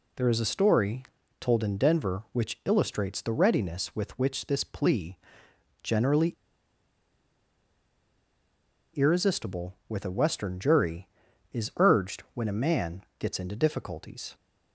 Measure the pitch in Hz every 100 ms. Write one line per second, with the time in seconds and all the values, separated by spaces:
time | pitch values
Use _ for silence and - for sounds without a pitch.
0 | _ - 123 113 113 - 202 143 101 123
1 | - _ _ _ - 117 107 98 139 165
2 | 107 92 - 123 110 - - 220 - -
3 | 98 - - 117 196 180 92 85 - -
4 | 101 - 135 - - 143 - - 160 120
5 | 82 92 - - - _ _ _ - 107
6 | 127 147 170 - _ _ _ _ _ _
7 | _ _ _ _ _ _ _ _ _ _
8 | _ _ _ _ _ _ _ _ _ 151
9 | 139 175 196 - 95 87 90 - _ 104
10 | 95 95 151 - 98 92 127 156 87 85
11 | - _ _ _ _ 117 107 - 190 120
12 | 92 - - - 110 101 143 147 85 90
13 | - _ 107 - 92 104 156 - - 80
14 | - - - - _ _ _